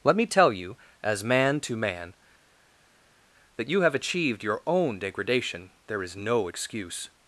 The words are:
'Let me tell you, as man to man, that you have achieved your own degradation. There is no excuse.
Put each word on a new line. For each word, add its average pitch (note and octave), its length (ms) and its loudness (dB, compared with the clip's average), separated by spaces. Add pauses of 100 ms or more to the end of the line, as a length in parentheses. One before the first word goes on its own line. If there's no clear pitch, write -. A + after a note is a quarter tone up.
'Let D3 120 6
me A3+ 100 4
tell F3+ 260 6
you, F#2 260 -8 (260)
as G#2 200 0
man C3 380 4
to A#2+ 160 -4
man, F2+ 380 -4 (1400)
that A#2 140 -6
you F#3+ 120 2
have D#3 120 4
achieved C3+ 500 -2
your G#2+ 220 -2
own D#3 320 0
degradation. G2 760 -4 (140)
There G#2 160 -4
is F2+ 140 -8
no G#2 320 0
excuse. - 640 -10 (180)